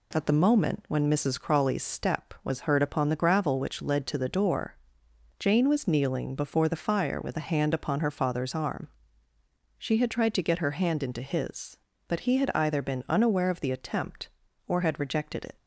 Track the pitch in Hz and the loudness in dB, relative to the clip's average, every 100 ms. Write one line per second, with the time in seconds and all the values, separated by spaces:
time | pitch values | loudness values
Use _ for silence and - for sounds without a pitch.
0 | _ 160 - 151 185 233 - - _ 151 | _ -2 2 4 6 6 2 -2 _ 0
1 | 147 151 139 127 - 147 135 123 - - | 2 2 0 -4 2 2 2 0 -4 -2
2 | 196 - _ - - 131 - 143 143 - | -2 -2 _ -10 -6 -4 0 2 2 0
3 | 147 156 170 196 170 131 135 - 143 143 | 0 2 2 2 2 -2 -4 -6 -2 -2
4 | 139 131 127 180 202 139 - - _ _ | 0 -4 -2 0 0 -2 -4 -14 _ _
5 | _ _ - _ 196 220 269 294 - 151 | _ _ -20 _ 2 4 4 2 2 2
6 | 139 127 123 135 147 160 160 160 - 208 | 2 -2 -4 -4 0 2 2 0 -2 0
7 | 160 - - 143 147 151 151 156 - 143 | 0 -2 -4 -6 -2 0 2 0 -2 -2
8 | 156 - 131 123 127 156 147 - - _ | -2 -2 -2 -2 -4 -4 -4 -6 -12 _
9 | _ _ _ _ _ _ _ _ - 220 | _ _ _ _ _ _ _ _ -2 0
10 | 240 - 226 - 170 165 151 147 180 156 | 2 2 0 0 0 0 0 0 0 0
11 | 131 123 135 165 123 - - - _ _ | -2 -6 -4 -2 -4 -8 -14 -16 _ _
12 | _ 170 - 262 277 - 156 147 139 131 | _ -4 0 0 0 0 0 0 -2 -4
13 | - 165 233 190 185 180 135 127 - 196 | 0 2 2 2 0 0 -2 -4 -4 -4
14 | - - - _ _ _ - 180 170 156 | -4 -10 -18 _ _ _ -2 0 0 -2
15 | 151 156 - - - - | -2 -2 -2 -8 -8 -14